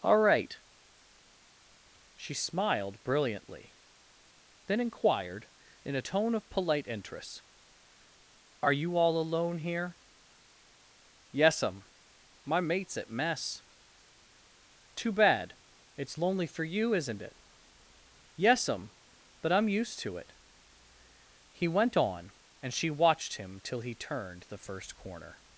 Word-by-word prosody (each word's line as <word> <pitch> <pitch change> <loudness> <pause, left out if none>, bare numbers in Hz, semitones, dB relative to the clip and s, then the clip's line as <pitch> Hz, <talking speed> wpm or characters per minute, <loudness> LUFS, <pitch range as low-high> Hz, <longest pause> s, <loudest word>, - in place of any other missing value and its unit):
"All - - +7
right." 215 -1 +5 1.6
She - - -9
smiled 140 - 0
brilliantly, 130 -6 -2 0.9
then 200 +4 +1
inquired, 110 - 0 0.4
in 140 - -5
a 130 - 0
tone 210 - 0
of 215 - -4
polite 155 -7 0
interest, 110 -5 -9 1.2
"Are 145 - +6
you 170 +5 -1
all 165 -1 +5
alone 165 +1 -1
here?" 170 +2 -4 1.4
"Yes'm. 140 - +4 0.6
My 160 +5 +2
mate's 180 +2 -1
at - - -7
mess." 155 +8 -2 1.3
"Too 230 - -2
bad. 210 -1 +5 0.4
It's 140 +2 -6
lonely 180 0 +1
for 160 - -6
you, 215 +8 0
isn't 135 - -1
it?" - - -13 1.0
"Yes'm, 230 +8 +4 0.5
but 160 - -1
I'm 205 +4 +5
used 215 +4 -1
to - - -6
it." - - -14 1.2
He 175 - -1
went 210 +8 +2
on, 90 +1 +1 0.3
and 130 -1 -5
she 165 - +1
watched 160 +1 +3
him 95 -2 -11
till 125 +1 -5
he 120 0 -7
turned 95 - -8
the 105 - -13
first 95 -1 -10
corner. - - -15
165 Hz, 115 wpm, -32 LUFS, 125-190 Hz, 1.6 s, All